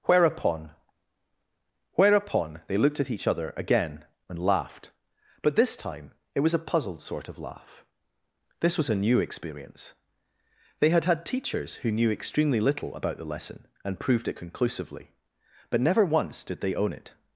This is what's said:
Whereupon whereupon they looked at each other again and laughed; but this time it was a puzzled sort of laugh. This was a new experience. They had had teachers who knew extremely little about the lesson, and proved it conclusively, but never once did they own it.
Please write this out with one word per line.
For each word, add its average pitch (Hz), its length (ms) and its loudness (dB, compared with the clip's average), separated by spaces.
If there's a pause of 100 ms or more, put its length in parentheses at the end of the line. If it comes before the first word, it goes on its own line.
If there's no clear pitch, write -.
Whereupon 127 640 2 (1200)
whereupon 143 720 2
they 98 100 0
looked 143 220 2
at 139 120 -2
each 104 160 -2
other 82 280 0
again 87 500 -2 (220)
and 85 120 -6
laughed; 87 520 0 (520)
but 147 120 2
this 247 200 2
time 76 380 -8 (200)
it - 60 0
was 160 160 4
a 160 100 -2
puzzled 107 380 -2
sort 76 260 -6
of 78 80 -12
laugh. - 480 -14 (760)
This 170 160 4
was 151 120 2
a 110 60 4
new 107 240 4
experience. - 760 -6 (840)
They 156 100 4
had 170 160 4
had 170 180 0
teachers - 540 -2
who 117 140 0
knew 113 180 2
extremely 135 500 2
little 107 360 0
about 80 240 -4
the 76 80 -8
lesson, - 420 -4 (160)
and 98 160 -4
proved 117 300 0
it - 80 -8
conclusively, 85 720 -4 (640)
but 117 100 0
never 190 240 2
once 147 380 0
did - 180 -8
they 98 140 -2
own 98 180 0
it. - 220 -16 (200)